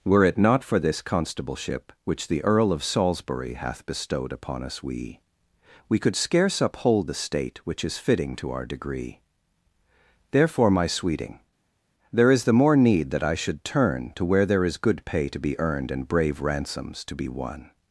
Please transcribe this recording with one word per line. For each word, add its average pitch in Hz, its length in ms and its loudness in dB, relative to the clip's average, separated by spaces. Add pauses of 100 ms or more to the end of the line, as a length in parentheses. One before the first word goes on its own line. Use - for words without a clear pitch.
Were 98 220 6
it 87 120 2
not 113 260 4
for 104 160 0
this 80 240 -2
constableship 69 880 -6 (120)
which - 220 -4
the 78 160 -2
Earl 107 300 2
of 76 100 -4
Salisbury 69 680 -2
hath 64 320 -8
bestowed 65 480 -6
upon 65 300 -8
us 64 180 -12
we 62 380 -10 (680)
we 110 100 2
could 110 160 2
scarce 180 440 0
uphold 110 480 2
the 71 80 -6
state - 520 -6
which 80 180 -6
is 82 140 -4
fitting 73 380 -2
to 65 160 -8
our 64 120 -8
degree. 64 580 -8 (1080)
Therefore, 135 400 4
my 92 160 4
sweeting, 76 540 -4 (720)
there 120 220 6
is 127 120 4
the 120 100 4
more 143 220 6
need 104 340 6
that 71 120 -2
I 78 120 0
should 80 320 -6
turn 73 500 0
to 98 80 -4
where 95 220 4
there 92 180 2
is 85 140 -2
good - 260 0
pay 76 240 -2
to 71 100 -8
be 69 220 -4
earned 71 320 -4
and 67 160 -6
brave 78 320 0
ransoms 71 640 -6
to - 100 -12
be 69 140 -8
won." 64 440 -10 (200)